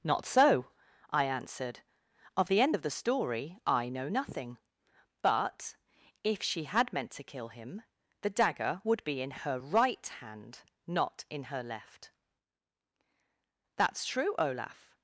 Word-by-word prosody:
"Not - - +1
so," 265 - +7 0.5
I 140 - +4
answered. 130 -2 -5 0.5
"Of 190 0 +2
the 195 +3 +5
end 275 +5 +5
of - - 0
the 150 - -2
story 170 - -1
I 120 0 +3
know 130 +2 -5
nothing, 130 - -3 0.6
but, - - +1 0.5
if 215 -2 0
she 165 -3 0
had 240 +10 +2
meant - - -4
to 140 - -10
kill 125 -5 -9
him, 120 - -12 0.4
the 205 - 0
dagger 205 -3 +1
would 225 0 +2
be 140 -3 -2
in 135 +3 -8
her 135 -3 -1
right 220 - +2
hand, 110 +2 -12 0.2
not 170 0 -1
in 145 -3 -7
her 130 -1 -5
left." 115 -2 -12 1.7
"That's - - +2
true, 395 +11 0
Olaf - - -3
150 Hz, 145 wpm, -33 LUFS, -, 1.7 s, so